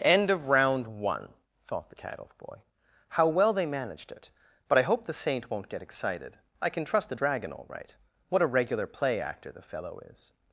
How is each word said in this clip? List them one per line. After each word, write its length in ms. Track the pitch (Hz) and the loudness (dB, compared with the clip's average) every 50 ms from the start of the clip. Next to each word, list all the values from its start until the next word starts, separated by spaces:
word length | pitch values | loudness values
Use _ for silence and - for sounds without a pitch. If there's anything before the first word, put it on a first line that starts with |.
| - | 6
"End 280 | 156 175 196 208 185 | 6 6 6 6 2
of 160 | 196 175 143 | 0 0 2
Round 400 | 135 139 131 135 135 135 131 120 | 4 4 6 6 4 2 0 -2
One!" 420 | 113 110 104 104 98 80 53 50 50 - _ _ _ _ _ _ | -6 -8 -4 -2 -2 -2 -2 -8 -14 -20 _ _ _ _ _ _
thought 220 | - - 87 76 _ | -8 -8 -8 -8 _
the 60 | - | -18
cat 200 | - - 101 - | -12 -12 -12 -12
elf 200 | - - - - | -12 -16 -18 -18
Boy. 200 | _ - - - - _ _ _ _ _ _ _ _ _ _ | _ -18 -18 -18 -18 _ _ _ _ _ _ _ _ _ _
"How 180 | - 170 160 | 2 2 2
well 260 | 165 156 180 202 226 208 | 4 4 4 2 2 2
they 120 | 190 175 | 0 -2
managed 460 | 151 143 139 127 107 80 - - - | -2 -4 -6 -6 -8 -10 -12 -14 -16
it! 200 | - - - - _ _ _ _ _ _ _ | -16 -16 -18 -20 _ _ _ _ _ _ _
But 100 | _ 135 | _ 6
I 40 | 127 | 6
hope 240 | 127 160 - - - | 6 4 0 -2 -2
the 80 | - 156 | -10 -10
Saint 380 | - - 156 135 127 - - | -4 -2 -2 -2 -2 -4 -6
won't 180 | 113 104 98 _ | -8 -8 -6 _
get 120 | 107 92 | -10 -10
excited. 560 | - - - - - 104 90 80 67 64 - _ _ _ _ _ | -10 -12 -10 -6 -4 -4 -4 -6 -10 -14 -18 _ _ _ _ _
I 80 | - 170 | -4 -2
can 160 | - 170 156 | -2 -4 -4
trust 240 | - - 214 - - | 0 0 0 0 -2
the 60 | |
dragon 400 | 127 113 139 147 139 123 98 82 | -4 -2 0 0 0 -2 -6 -8
all 140 | 69 - - - | -10 -12 -12 -12
right. 260 | - - - - - _ _ _ _ _ _ _ | -14 -14 -14 -16 -20 _ _ _ _ _ _ _
What 140 | 180 185 | 2 2
a 40 | 175 | 2
regular 400 | 139 120 127 123 117 123 107 101 | 4 4 2 2 2 0 -2 -2
play 340 | - - - 143 131 117 101 | -4 -4 -2 0 0 0 0
actor 300 | 76 71 76 - - 73 | -2 -6 -8 -10 -14 -16
the 120 | 62 - | -14 -16
fellow 360 | - - - 80 85 85 - - - - | -16 -10 -10 -8 -8 -8 -12 -12 -16 -20
is!" 220 | - - - - _ _ _ _ | -20 -20 -20 -20 _ _ _ _